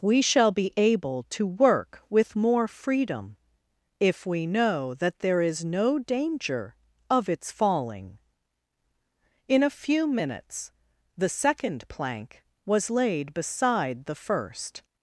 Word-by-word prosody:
We 225 +7 +4
shall 235 -6 +6
be 195 -1 -2
able 175 - +2
to 215 - -2
work 200 +8 +3
with 220 +1 +2
more 230 +1 +3
freedom, 260 - -3 0.6
if 190 -1 +2
we 170 -3 -2
know 180 - 0
that 175 +6 -2
there 185 -3 +1
is 165 -1 -1
no 210 - +1
danger 275 +4 -3 0.3
of 255 -7 +3
its 170 - -3
falling." 115 - -2 1.3
In 265 0 +6
a 285 0 +4
few 310 +3 0
minutes, 165 - -4 0.5
the 190 0 +1
second 255 - -1
plank 120 -3 -8 0.2
was 210 0 +1
laid 200 - -1
beside 170 - -1
the 150 - -6
first. - - -5
200 Hz, 130 wpm, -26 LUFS, 160-245 Hz, 1.3 s, shall